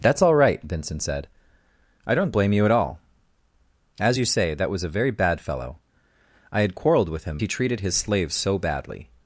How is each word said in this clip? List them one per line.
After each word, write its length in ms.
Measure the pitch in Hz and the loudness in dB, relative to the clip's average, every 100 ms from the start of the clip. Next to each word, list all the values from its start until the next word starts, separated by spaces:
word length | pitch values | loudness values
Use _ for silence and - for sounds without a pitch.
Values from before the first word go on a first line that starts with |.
"That's 200 | - 139 | 2 4
all 140 | 180 | 4
right," 260 | 151 135 - | 6 4 2
Vincent 400 | 78 82 - 76 | -6 -8 -6 -6
said; 240 | - 71 - _ _ _ _ _ _ _ | -4 -6 -8 _ _ _ _ _ _ _
"I 100 | - | -2
don't 160 | 127 185 | 0 2
blame 220 | 107 101 | 2 2
you 120 | 104 | 4
at 60 | 104 | 4
all. 280 | 117 73 76 _ _ _ _ _ _ _ _ _ - | 4 2 -6 _ _ _ _ _ _ _ _ _ -2
As 200 | 110 123 | 0 2
you 60 | |
say, 300 | 120 - 87 | 0 0 0
that 160 | 76 90 | 0 -2
was 120 | 92 | -2
a 60 | 85 | -4
very 220 | 90 131 | -2 -2
bad 300 | 107 92 80 | 0 0 0
fellow. 380 | - 67 64 64 _ _ _ _ _ _ _ | -4 -8 -8 -14 _ _ _ _ _ _ _
I 100 | 107 | -2
had 120 | 104 | -2
quarreled 360 | - 151 160 92 | 0 2 2 0
with 160 | 80 - | -4 -6
him 120 | 76 | -4
he 80 | 101 | -4
treated 340 | - 127 117 | -2 -2 -2
his 160 | 98 - | -2 -4
slaves 380 | - 101 82 | 0 -2 0
so 240 | - 98 98 | -2 -2 -2
badly." 500 | - 71 - 50 - _ | -2 -4 -8 -16 -16 _